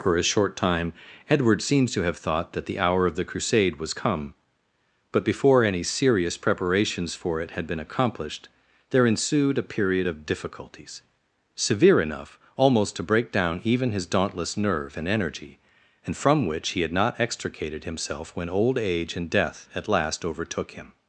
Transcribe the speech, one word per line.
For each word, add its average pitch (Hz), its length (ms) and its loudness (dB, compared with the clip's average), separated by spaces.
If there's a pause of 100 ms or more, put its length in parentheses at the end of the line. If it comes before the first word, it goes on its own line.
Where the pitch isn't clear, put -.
For 85 160 2
a 87 60 2
short 98 320 0
time 85 380 0 (360)
Edward 120 320 4
seems 135 320 2
to 104 80 -2
have 85 160 0
thought 82 360 -4
that 80 120 -6
the 95 140 -6
hour 90 260 2
of 82 100 0
the 90 100 -4
Crusade 92 560 0
was 80 140 -6
come; 78 440 -4 (760)
but 98 140 0
before 123 400 4
any 92 180 0
serious 95 540 0
preparations 92 800 0
for 82 260 -4
it 85 120 -8
had 82 140 -6
been 82 120 -6
accomplished, 78 720 -4 (400)
there 123 160 4
ensued 139 500 2
a 110 160 -6
period 92 340 0
of 76 220 -4
difficulties, - 760 -8 (520)
severe 131 460 4
enough 73 360 -6 (200)
almost 123 400 4
to 85 80 -6
break 110 260 0
down 87 320 0
even 120 300 0
his 92 120 -2
dauntless 90 520 -2
nerve 85 400 -2
and 80 100 -6
energy, 82 540 -4 (440)
and - 120 -4
from 143 280 2
which 80 260 -4
he 92 100 -2
had 80 100 0
not 104 300 0
extricated 80 640 -4
himself 80 500 -8
when 87 140 -4
old 113 280 2
age 87 380 -2
and 85 160 -6
death 85 460 0
at 87 100 -6
last 82 380 0
overtook 82 480 -6
him. 71 180 -16 (180)